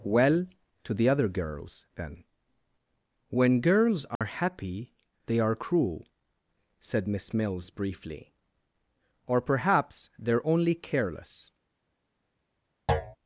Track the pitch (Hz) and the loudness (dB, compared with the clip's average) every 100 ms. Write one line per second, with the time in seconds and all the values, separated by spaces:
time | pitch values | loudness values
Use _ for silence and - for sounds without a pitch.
0 | 104 113 135 165 180 _ _ _ - 107 | 2 4 4 2 0 _ _ _ -6 2
1 | 117 143 110 92 80 73 - - - - | 2 4 0 -2 -4 -8 -10 -14 -16 -12
2 | 82 90 _ _ _ _ _ _ _ _ | -10 -12 _ _ _ _ _ _ _ _
3 | _ _ _ 120 127 127 156 202 233 185 | _ _ _ 2 4 4 4 4 4 0
4 | - - 107 - 180 180 95 202 226 _ | -4 -6 -6 -2 -4 -4 -8 -8 -10 _
5 | _ _ - 113 110 110 - 175 110 80 | _ _ -2 0 2 0 0 0 2 -2
6 | - _ _ _ _ _ _ _ - 113 | -12 _ _ _ _ _ _ _ -4 -2
7 | 98 101 - 110 107 92 87 - 98 95 | -2 -4 -2 -2 -2 -4 -8 -6 -6 -6
8 | 82 76 - _ _ _ _ _ _ _ | -10 -12 -14 _ _ _ _ _ _ _
9 | _ _ - 123 120 135 165 175 - - | _ _ -2 0 2 0 4 2 2 -10
10 | - - 117 117 151 165 170 170 - 139 | -14 -6 0 0 2 2 2 -2 -2 -2
11 | 98 78 - - - _ _ _ _ _ | -2 -4 -12 -14 -14 _ _ _ _ _
12 | _ _ _ _ _ _ _ _ - - | _ _ _ _ _ _ _ _ -2 -2
13 | - - | -2 -20